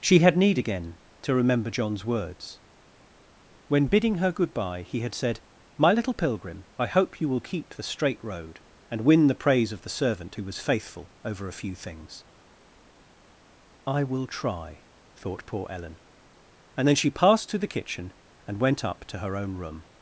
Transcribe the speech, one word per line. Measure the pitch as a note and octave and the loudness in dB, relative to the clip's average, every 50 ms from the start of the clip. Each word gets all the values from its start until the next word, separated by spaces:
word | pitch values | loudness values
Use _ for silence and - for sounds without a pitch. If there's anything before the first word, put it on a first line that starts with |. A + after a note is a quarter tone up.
She | - - F#3 E3 | 6 6 6 8
had | E3 F3+ D3+ | 8 8 6
need | F3 F#3+ G3+ F#3+ | 6 4 4 4
again | C3 A2+ A#2 G2+ F2+ E2+ E2+ F2 - - - - - | 2 0 -2 -4 -4 -6 -8 -12 -14 -20 -20 -20 -10
to | - - C3 | -4 0 2
remember | B2+ B2 B2+ B2+ A#2+ G#2+ A2+ | 4 4 4 2 2 0 -2
John's | A2 - A2+ G#2 G#2+ G2 G2 | -2 -2 -2 -2 -4 -4 -4
words. | A2+ A#2+ A2 F2+ E2 - - - - - - - _ _ _ _ - - _ - _ - - - _ _ _ - _ - - _ | -2 -2 -2 -2 -6 -10 -14 -16 -18 -18 -20 -20 _ _ _ _ -20 -20 _ -20 _ -20 -20 -20 _ _ _ -20 _ -20 -20 _
When | - C#3+ C#3+ C#3+ | 0 2 2 4
bidding | B2+ G3 G#3+ A3 A3+ G#3+ | 4 2 2 2 2 0
her | E3 F#3 F#3 | 2 0 -2
good | E3+ - F3+ - - | 0 0 -2 -2 -2
bye, | - G2+ F2+ F2+ F2+ | -4 -4 -4 -6 -8
he | F2 - - A#2 | -8 -6 -6 -4
had | A2+ A#2+ - | -4 -6 -6
said, | - - A#2+ A#2 - - _ _ _ - _ _ | -4 -2 -2 -2 -4 -10 _ _ _ -20 _ _
"My | - D3 E3+ G#3 | 4 4 4 4
little | A3+ A#3 - A#3+ | 4 0 -2 -2
pilgrim, | - F3 C#3+ A2+ F#2+ - F#2 E2 F2 F#2 _ _ | -2 0 -2 -2 -2 -6 -12 -14 -14 -16 _ _
I | - B2 | -4 -4
hope | G#2+ - F#3 F#3+ F#3 - - | 2 2 2 2 2 -2 -4
you | D#3+ C#3+ | -2 0
will | C3 B2 | 0 -2
keep | - - - E3 C#3+ _ - | -2 -4 -6 -6 -6 _ -14
the | - A2 | -12 -10
straight | - - - D#3 C#3 B2 - - | -10 -4 -2 -2 -2 -2 -2 -8
road, | A2 F#2+ E2+ D#2+ D#2+ D#2+ - - - _ _ _ _ | -10 -10 -10 -10 -14 -16 -20 -20 -20 _ _ _ _
and | A#2+ A2 | -8 2
win | A2 C#3 D#3+ E3 D#3 | 6 6 8 8 8
the | C#3 B2+ | 6 4
praise | - - D3 C3+ B2+ A#2 G#2 | 4 4 4 4 4 2 0
of | A2 F#2+ - | -2 -10 -10
the | F#2 | -12
servant | - - C#3+ B2 G#2+ F2 F2 F2 - | -6 -2 -2 -2 -2 -2 -8 -12 -10
who | - G2+ | -8 -8
was | F#2+ F#2+ - | -8 -8 -6
faithful | - - C3+ A2 - - - F2+ D#2+ - - - - | -2 -2 -2 -2 -2 -10 -16 -16 -18 -18 -20 -10 -8
over | A2+ G#2 F#2 G2 | -8 -8 -6 -8
a | F#2 F2+ | -10 -10
few | - - G2 F2+ | -8 -8 -10 -10
things." | - - G2+ E2 D#2 D#2 - - - - - _ - _ - - _ _ - _ - _ _ _ _ _ _ _ _ _ _ - _ _ _ - _ _ _ - _ _ | -10 -12 -14 -14 -14 -16 -18 -20 -20 -20 -20 _ -20 _ -20 -20 _ _ -20 _ -20 _ _ _ _ _ _ _ _ _ _ -20 _ _ _ -20 _ _ _ -20 _ _
"I | C3+ C3+ D3 C#3+ | -4 -2 -2 0
will | C3 C3 C3 C3 | 0 -2 -4 -4
try!" | - - - - B2 F#2+ E2+ D#2+ D#2+ D#2+ - - _ _ _ _ _ _ | -6 -6 -4 -4 -4 -4 -4 -8 -12 -14 -18 -20 _ _ _ _ _ _
thought | - - G2 F#2 F#2 - | -10 -8 -8 -8 -8 -8
poor | - - G2+ F#2 - | -8 -6 -6 -6 -6
Ellen; | F#2+ F2+ F2 D#2+ D#2+ - _ _ _ _ _ - - _ _ _ _ _ _ _ _ | -8 -10 -10 -12 -14 -18 _ _ _ _ _ -20 -20 _ _ _ _ _ _ _ _
and | - C3 | 0 4
then | C#3+ D3 | 4 4
she | - - C#3+ | 4 2 0
passed | - - F3+ F#3+ A3 G#3+ - - | 2 6 6 6 6 6 2 -4
to | - G3 | -4 -4
the | G3+ | -4
kitchen, | - - G2+ - - - - F2+ F2+ - - _ - - _ - | -4 -4 -8 -6 -6 -10 -10 -10 -12 -12 -18 _ -20 -20 _ -10
and | - G#2 G2+ | -10 -2 0
went | B2 C3 C#3+ - - | 2 2 2 2 -2
up | G2 F2 - - | -4 -4 -6 -10
to | - - F2+ | -12 -10 -6
her | F#2 G2 F#2+ | -6 -4 -4
own | G2 G2+ G2 F#2+ | -4 -4 -6 -6
room. | F2+ F2+ D#2+ D#2 D#2+ D#2+ - _ _ | -6 -8 -8 -10 -12 -16 -18 _ _